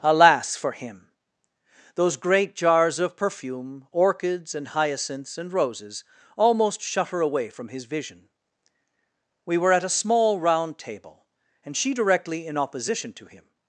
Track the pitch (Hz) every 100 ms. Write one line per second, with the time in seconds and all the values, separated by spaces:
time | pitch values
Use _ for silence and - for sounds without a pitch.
0 | 156 156 170 139 - - 143 - 120 98
1 | 90 _ _ _ _ _ _ _ _ -
2 | 175 123 180 196 196 - 170 165 165 143
3 | 175 _ 202 - 131 127 131 135 131 170
4 | 190 185 180 180 160 151 139 156 151 139
5 | - 135 135 - 175 185 135 107 104 104
6 | _ _ _ - 226 226 214 - - 196
7 | 175 175 156 139 110 - 117 131 117 151
8 | - 90 92 _ _ _ _ _ _ _
9 | _ _ _ _ - 170 180 180 180 -
10 | 214 233 220 202 165 165 165 147 - 101
11 | 82 76 _ _ _ _ 151 147 269 247
12 | 202 180 170 160 160 147 139 131 113 117
13 | 127 - 98 92 _ _